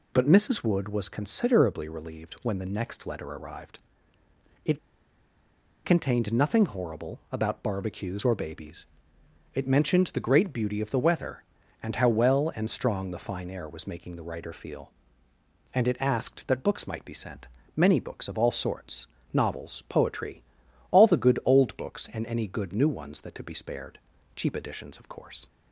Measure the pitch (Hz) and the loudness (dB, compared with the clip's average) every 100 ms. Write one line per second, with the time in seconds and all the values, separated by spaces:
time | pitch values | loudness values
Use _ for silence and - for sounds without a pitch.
0 | _ 127 127 196 - 233 113 98 98 104 | _ 2 6 6 6 2 0 -2 -2 -2
1 | - - 101 - 247 233 117 87 78 80 | -2 -2 -2 0 4 4 4 2 -8 -8
2 | 80 80 80 - 120 95 92 101 117 - | -10 -12 -14 -6 -4 -2 -4 -4 -4 -6
3 | - 73 73 71 73 76 78 - _ _ | -8 -8 -8 -10 -10 -12 -14 -20 _ _
4 | _ _ _ _ _ _ - 147 _ _ | _ _ _ _ _ _ -4 -4 _ _
5 | _ _ _ _ _ _ _ _ - - | _ _ _ _ _ _ _ _ 0 2
6 | 135 123 104 113 147 226 190 95 85 85 | 2 0 0 0 2 2 0 -2 -8 -8
7 | 82 113 _ 120 107 - 113 98 101 - | -10 -12 _ -2 -2 -2 -4 -2 -4 -6
8 | 92 98 123 101 80 78 76 78 - _ | -6 0 0 0 -4 -8 -14 -14 -18 _
9 | _ _ _ _ _ 135 135 135 143 180 | _ _ _ _ _ -6 2 2 4 2
10 | 185 113 107 139 202 120 104 104 107 131 | 2 -2 4 4 4 -2 -2 -2 -2 0
11 | 147 170 71 - _ _ _ _ 113 - | 0 0 -6 -12 _ _ _ _ -8 2
12 | 127 110 120 139 156 - 107 - 123 98 | 2 4 4 4 0 -4 -6 -2 0 0
13 | 95 87 - 92 90 92 78 80 - 85 | -4 -6 -6 -6 -6 -8 -8 -8 -8 -8
14 | 87 85 82 82 85 80 80 73 76 _ | -10 -10 -8 -8 -10 -12 -12 -12 -14 _
15 | _ _ _ _ _ _ _ 131 120 127 | _ _ _ _ _ _ _ 0 0 0
16 | 135 117 - - - 131 196 - - 82 | 0 0 -2 -6 -2 0 0 -2 -4 -6
17 | - 78 - 71 - - _ - 185 147 | -8 -8 -8 -10 -18 -20 _ 2 4 4
18 | - - - 101 120 - 110 - - - | 0 -6 -6 2 2 4 2 0 -6 -8
19 | - _ _ 147 110 71 71 - _ 156 | -8 _ _ 0 0 -2 -12 -14 _ 2
20 | 110 - 76 - _ _ _ _ _ 185 | 2 -2 -10 -10 _ _ _ _ _ 6
21 | 214 147 123 120 - 135 127 - 71 - | 8 8 6 4 4 4 4 -2 -8 -6
22 | - 113 113 117 107 101 95 104 151 95 | -4 -4 -4 -2 -2 -4 -2 2 2 0
23 | 71 73 87 - 85 78 - 69 67 - | -6 -8 -8 -12 -8 -8 -8 -10 -10 -16
24 | _ _ _ - 147 76 71 - 76 - | _ _ _ -4 -4 -4 -8 -12 -12 -12
25 | - - - - - _ _ | -12 -16 -14 -16 -18 _ _